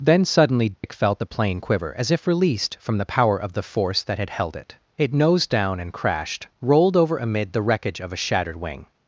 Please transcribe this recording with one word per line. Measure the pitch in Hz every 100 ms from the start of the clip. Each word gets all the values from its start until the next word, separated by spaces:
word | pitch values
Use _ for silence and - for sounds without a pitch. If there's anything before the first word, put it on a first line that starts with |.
Then | 139 175
suddenly | 185 - 147 123 110
Dick | 95 -
felt | - 104 101
the | -
plane | - 104 92
quiver, | - 101 82 65
as | 120
if | 165
released | - 175 185 107 - -
from | - 107
the |
power | 98 - 117 98
of | 98
the | 95
force | - 117 92 95
that | - 101
had | 98
held | - 87
it. | 78 - - _ -
It | 143
nosed | 143 151 180 -
down | 113 98 92
and | 87
crashed, | - 110 80 76 - - _
rolled | 120 147 185
over | 180 160 151
amid | 117 107 101
the | 113
wreckage | 107 110 107 85
of | 92
a | 90
shattered | - 101 85 82
wing. | 82 71 - _